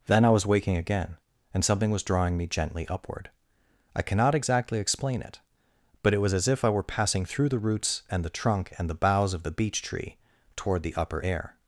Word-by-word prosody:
Then 110 Hz, +3 st, +7 dB
I -, -, +8 dB
was 110 Hz, -3 st, +5 dB
waking 100 Hz, -2 st, +2 dB
again 85 Hz, -1 st, -3 dB, 0.4 s
and 95 Hz, -, +2 dB
something 105 Hz, +1 st, +3 dB
was 100 Hz, -3 st, -1 dB
drawing 90 Hz, -2 st, +1 dB
me 85 Hz, 0 st, -3 dB
gently 80 Hz, 0 st, -3 dB
upward. -, -, -8 dB, 0.7 s
I -, -, 0 dB
cannot 120 Hz, +9 st, +3 dB
exactly 125 Hz, -5 st, +1 dB
explain 125 Hz, +4 st, 0 dB
it, -, -, -15 dB, 0.6 s
but 105 Hz, -, +4 dB
it 105 Hz, -, +3 dB
was 100 Hz, -1 st, +1 dB
as 95 Hz, -2 st, +2 dB
if 130 Hz, -1 st, +1 dB
I 115 Hz, -, +5 dB
were 105 Hz, -2 st, +1 dB
passing 100 Hz, -3 st, 0 dB
through 140 Hz, -, 0 dB
the 130 Hz, -3 st, 0 dB
roots 110 Hz, -1 st, 0 dB
and 90 Hz, -2 st, -2 dB
the 80 Hz, -, -6 dB
trunk 100 Hz, +1 st, -1 dB
and 85 Hz, -3 st, -4 dB
the 80 Hz, -, -5 dB
boughs 100 Hz, +2 st, +3 dB
of 85 Hz, -3 st, -6 dB
the 75 Hz, -, -5 dB
beech 105 Hz, +5 st, -1 dB
tree -, -, -8 dB, 0.4 s
toward 95 Hz, -5 st, -2 dB
the 85 Hz, -, -6 dB
upper 80 Hz, -1 st, -3 dB
air. 90 Hz, -3 st, -4 dB
100 Hz, 215 wpm, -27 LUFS, 90-110 Hz, 0.7 s, I